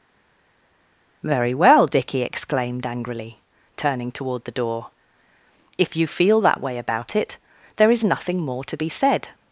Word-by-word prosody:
"Very 125 -4 0
well," 260 - +7
Dicky 130 -1 -1
exclaimed 125 -1 -3
angrily, 120 -2 -8 0.4
turning 125 -4 -2
toward 125 -2 -6
the 120 0 -9
door. 115 -2 -4 0.9
"If 170 -2 +1
you 165 0 +2
feel 200 +8 +3
that - - +3
way 130 -2 -5
about 120 - -4
it, 215 - -1 0.4
there 215 +1 +6
is 235 -1 +3
nothing 180 -2 -1
more 130 -3 -6
to 155 - -5
be 155 +1 -4
said." 275 - +2
130 Hz, 145 wpm, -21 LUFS, 120-175 Hz, 0.9 s, well